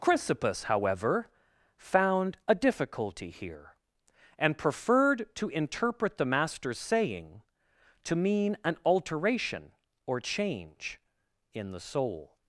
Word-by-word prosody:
Chrysippus, 350 -4 +2
however, - - +1 0.5
found 190 0 +2
a 220 - +7
difficulty 125 - -1
here, 85 -4 -14 0.6
and 155 -1 +3
preferred 240 - +3
to 210 - -3
interpret 210 - -1
the - - +1
Master's 135 -2 -1
saying 105 - -2 0.6
to 165 - -1
mean 205 +3 +1
an 165 -1 +1
alteration 170 - +1 0.3
or 125 -1 -1
change 125 - -4 0.5
in 100 -4 -8
the 90 - -11
soul. 125 - -5
160 Hz, 105 wpm, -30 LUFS, -, 0.6 s, a